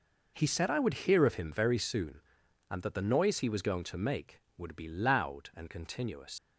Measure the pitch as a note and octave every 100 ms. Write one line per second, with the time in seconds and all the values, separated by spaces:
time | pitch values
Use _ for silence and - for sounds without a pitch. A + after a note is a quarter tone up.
0 | _ _ _ - D3 - F#3+ D4 B3 C3+
1 | - F#3 C3 - D#2+ D2+ A#2 B2 - A2+
2 | D#2+ C2+ _ _ _ _ _ F#2 F2 F#2+
3 | G2+ C3+ G3+ F#3 B2 G#2 G#2 F2+ F2 F2
4 | A2 A2 - - _ - E2+ D#2 D#2+ E2
5 | A#2+ C3 D2 C#2+ - - E2 - D#2+ -
6 | A#2+ C#2+ C2+ - _